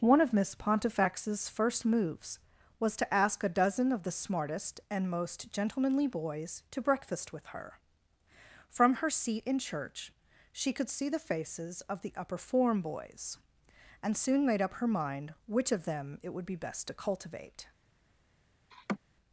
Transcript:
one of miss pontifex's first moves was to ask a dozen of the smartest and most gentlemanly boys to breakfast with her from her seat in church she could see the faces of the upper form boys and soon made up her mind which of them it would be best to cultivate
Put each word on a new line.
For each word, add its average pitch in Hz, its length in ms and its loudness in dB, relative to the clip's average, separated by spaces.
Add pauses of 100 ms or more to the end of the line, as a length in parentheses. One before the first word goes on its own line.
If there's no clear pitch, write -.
one 247 180 10
of 302 140 4
miss 202 220 2
pontifex's 208 920 0
first - 380 0
moves 220 540 0 (400)
was 220 180 0
to - 160 0
ask 202 300 4
a 202 60 2
dozen 196 420 2
of 220 100 0
the 170 80 -4
smartest 165 720 -4 (100)
and 190 220 0
most 175 400 -4
gentlemanly 269 560 2
boys 160 640 -4
to 269 100 -4
breakfast 262 500 0
with 156 180 -12
her - 280 -12 (920)
from 254 280 6
her 311 160 0
seat 220 340 -2
in 269 140 2
church - 520 -6 (400)
she - 220 -2
could 262 160 -2
see - 180 -4
the 302 120 -2
faces 170 640 -6
of 196 200 -8
the 208 160 -8
upper 180 220 -6
form 240 420 2
boys - 560 -8 (640)
and 208 160 0
soon 277 260 2
made 226 160 4
up 190 140 0
her 240 140 -2
mind 147 480 -2 (100)
which 240 260 0
of 185 140 0
them 143 380 -4
it 175 80 -8
would 175 160 -8
be 185 100 -4
best - 300 -8
to 190 80 -10
cultivate 160 720 -6 (1700)